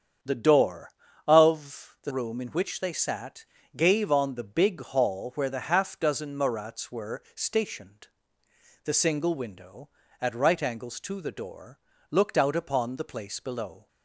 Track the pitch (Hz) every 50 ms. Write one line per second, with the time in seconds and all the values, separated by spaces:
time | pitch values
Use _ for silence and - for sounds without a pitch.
0 | _ _ _ _ _ 120 139 120 110 151 151 139 117 92 87 82 - - _ _
1 | _ _ _ _ _ - 156 160 156 160 160 151 147 143 - - - - _ _
2 | _ 143 131 131 120 113 113 123 127 120 92 165 196 - - - 190 180 160 -
3 | - - 117 101 113 135 _ - - _ _ _ _ _ - 127 160 180 202 220
4 | 214 165 147 143 139 139 127 120 110 101 _ 165 185 214 180 156 - - - 135
5 | 123 104 95 95 107 123 - 151 139 131 127 131 - - 170 190 190 - - _
6 | 160 151 143 127 151 147 143 139 143 131 117 107 104 113 - - - - 123 117
7 | 104 107 120 - _ _ _ - - - - 220 220 - - - 98 98 101 _
8 | - _ _ _ _ _ _ _ _ _ _ _ _ - _ _ _ - 139 -
9 | - 165 151 147 147 170 165 139 123 107 95 90 92 92 98 110 147 _ _ _
10 | _ _ _ _ 127 123 110 117 135 160 180 - 156 127 117 113 123 120 - -
11 | - - 196 196 156 143 - - 107 92 85 85 87 110 139 _ _ _ _ _
12 | _ _ 147 180 202 - - 160 139 143 139 165 - - 139 131 117 120 127 123
13 | - - - 120 104 98 - - _ 135 123 120 110 92 82 98 _ _ _ _